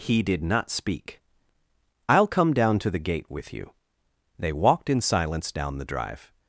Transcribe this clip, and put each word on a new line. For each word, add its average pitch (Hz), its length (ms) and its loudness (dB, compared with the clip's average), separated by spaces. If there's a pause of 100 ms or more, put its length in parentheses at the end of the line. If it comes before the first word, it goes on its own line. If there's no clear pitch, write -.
He 113 220 0
did 90 200 0
not 95 280 -2
speak. - 500 -8 (880)
'I'll 185 180 6
come 165 280 2
down 113 240 4
to 101 120 0
the 87 80 -2
gate 82 320 -4
with 71 220 -10
you.' - 220 -12 (640)
They 82 120 -2
walked 95 380 2
in 131 140 2
silence 82 500 -2
down 71 240 -6
the 69 80 -6
drive. 58 480 -8 (160)